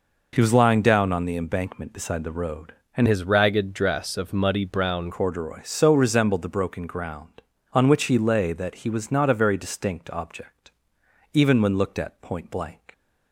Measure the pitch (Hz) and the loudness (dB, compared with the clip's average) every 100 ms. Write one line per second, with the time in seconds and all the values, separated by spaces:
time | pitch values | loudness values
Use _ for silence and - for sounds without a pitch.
0 | _ _ _ - 113 120 117 110 110 107 | _ _ _ 0 4 6 6 6 4 4
1 | 95 87 87 85 82 95 92 - 78 - | 2 0 -2 -6 -4 -4 -4 -8 -14 -12
2 | - 85 80 82 85 73 78 _ _ - | -8 -6 -6 -8 -8 -8 -16 _ _ 0
3 | 117 101 87 101 104 104 98 95 95 76 | 0 0 2 2 4 2 -4 -2 -2 -2
4 | - - 90 98 98 98 95 98 92 87 | -6 -8 -4 0 0 0 -2 -2 -2 -2
5 | 87 - 95 85 80 - - - 156 147 | -6 -4 -4 -2 -10 -12 -12 2 4 6
6 | 127 117 107 95 87 98 90 - 85 90 | 4 2 2 0 -2 -4 -4 -6 -10 -8
7 | 85 76 80 - _ _ _ 127 131 147 | -8 -12 -16 -20 _ _ _ 2 4 2
8 | - 120 110 110 87 85 90 - 117 113 | 2 0 2 0 0 -4 -8 -8 -6 -6
9 | 107 139 143 110 107 98 92 - 104 82 | -4 -2 0 2 2 0 -6 -6 -6 -6
10 | - 82 82 - - _ _ _ _ _ | -10 -10 -10 -16 -20 _ _ _ _ _
11 | _ _ _ 151 139 123 104 95 98 - | _ _ _ 2 4 4 4 2 -2 -4
12 | - _ - 90 82 92 80 85 - _ | -8 _ -10 -10 -8 -8 -8 -12 -20 _
13 | _ _ _ | _ _ _